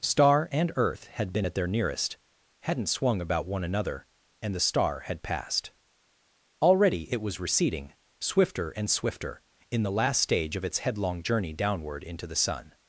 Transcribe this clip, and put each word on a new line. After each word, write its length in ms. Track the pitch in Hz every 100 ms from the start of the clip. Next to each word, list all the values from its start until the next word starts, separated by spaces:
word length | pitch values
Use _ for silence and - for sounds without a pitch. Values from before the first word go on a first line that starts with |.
Star 480 | - - 143 147 160
and 200 | 143 170
earth 320 | - 104 67 -
had 240 | - 98
been 140 | 104
at 120 | 92 95
their 120 | 87
nearest, 500 | 110 90 67 - - _ _ _ _
hadn't 260 | - 147 101
swung 320 | - 131 104
about 260 | 85 85 85
one 180 | 95
another, 420 | 87 101 85 67 - _ _ _
and 140 | 110 92
the 40 |
star 420 | - 135 90 69
had 200 | - 85
passed. 500 | - 80 - - - _ _ _ _ _ _ _ _ _
Already 500 | 160 190 202 90 80
it 100 | 120
was 180 | 107 -
receding, 540 | 87 - 165 78 69 _ _ _
swifter 500 | - - 190 - 82
and 180 | - 107
swifter, 520 | - 120 - 73 - _ _ _
in 120 | 120
the 80 | 104
last 300 | 101 123 135
stage 340 | - 101 78 90
of 80 |
its 160 | 90 -
headlong 420 | 131 104 95 87
journey 320 | 85 113 85
downward 500 | 78 101 95 76 71
into 220 | 80 85 82
the 100 | 78
sun. 380 | - 73 - _